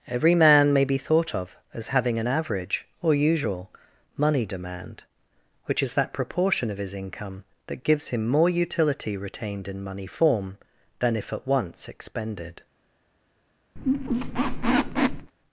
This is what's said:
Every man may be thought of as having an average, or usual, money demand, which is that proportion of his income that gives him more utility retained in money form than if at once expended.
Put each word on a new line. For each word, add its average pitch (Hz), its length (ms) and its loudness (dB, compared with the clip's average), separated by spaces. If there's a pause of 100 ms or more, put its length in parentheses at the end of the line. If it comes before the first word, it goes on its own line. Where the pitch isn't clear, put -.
Every 147 280 2
man 147 380 8
may 139 100 4
be 135 140 0
thought 160 380 0
of 92 200 -6 (180)
as - 160 -8
having 120 300 2
an 113 80 -2
average, 120 600 -2 (140)
or 160 120 4
usual, 143 560 0 (480)
money 143 280 2
demand, 90 580 -8 (640)
which - 180 -2
is 127 100 -4
that 135 200 -2
proportion 180 580 -2
of 98 80 -6
his 98 140 -4
income 95 500 -8 (240)
that 139 180 -10
gives 151 240 2
him 113 180 0
more 156 220 4
utility 170 680 0
retained 98 520 -6
in 98 160 -6
money 98 240 -6
form 101 500 2 (420)
than 120 160 2
if 107 160 -6
at 110 160 -6
once 123 400 -2
expended. 101 760 -8 (3000)